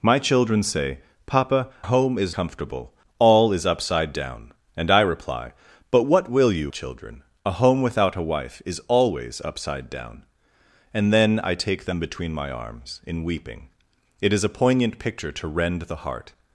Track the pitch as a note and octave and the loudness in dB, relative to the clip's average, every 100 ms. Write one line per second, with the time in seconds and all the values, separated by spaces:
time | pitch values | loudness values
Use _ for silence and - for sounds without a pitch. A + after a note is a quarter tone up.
0 | A2+ C3+ - C3 A#2 G#2+ G2+ - C#2 C2+ | 4 2 4 2 4 0 0 -4 -4 -6
1 | _ _ - C3+ C3 C3+ B2 _ - B2+ | _ _ -2 -2 2 -2 -2 _ 0 2
2 | C3 A#2+ F#2+ E2 E2+ - D2 C2 A#1+ _ | 2 0 -2 -2 -6 -6 -10 -10 -14 _
3 | _ _ A2+ A2 A2+ F#2 F2 E2+ - E2+ | _ _ 6 8 6 2 0 -2 -2 -2
4 | D#2+ D2 C2 A#1 A1+ _ _ - E2 G2 | -2 -6 -8 -12 -20 _ _ -6 2 4
5 | G2 D#2+ - B1 B1 _ _ _ _ B2 | 4 -2 -6 -8 -10 _ _ _ _ 2
6 | C3 F3+ F3 B2+ B2+ F2 C#2+ - C2+ B1 | 4 2 2 2 2 2 -4 -8 -12 -14
7 | A1 C2+ _ _ G2 F2+ B2+ C3 B2 A2 | -16 -18 _ _ -6 2 4 4 0 2
8 | F#2+ F#2 D#2+ D2+ B1 - - F2 - B2 | 0 0 -4 -4 -6 -12 -10 -10 0 2
9 | B2 D2 A#1+ - D#2 - - C#2 B1 C2 | 2 0 -8 -8 -10 -8 -8 -8 -8 -12
10 | A#1+ A1+ _ _ _ _ _ _ _ A2 | -12 -18 _ _ _ _ _ _ _ -2
11 | G#2 A2 G#2+ A2 F#2 F2+ - F#2+ - F2 | 2 4 4 2 -2 -4 -2 -4 -4 -4
12 | D#2+ - E2+ D#2 C#2+ A#1+ A1+ A#1 B1 - | -6 -6 -6 -6 -8 -8 -10 -14 -16 -16
13 | - E2 E2 D#2+ - A1 - _ _ _ | -8 -6 -4 -6 -8 -16 -20 _ _ _
14 | _ _ G2+ G2+ G2+ - B2+ B2+ A#2 - | _ _ 0 2 0 2 2 4 0 -2
15 | A#2 - D#2+ - E2 D#2 E2+ F2 E2 D#2+ | -8 -6 -10 -8 -4 0 0 -2 -6 -8
16 | - A#1+ - _ _ | -8 -10 -12 _ _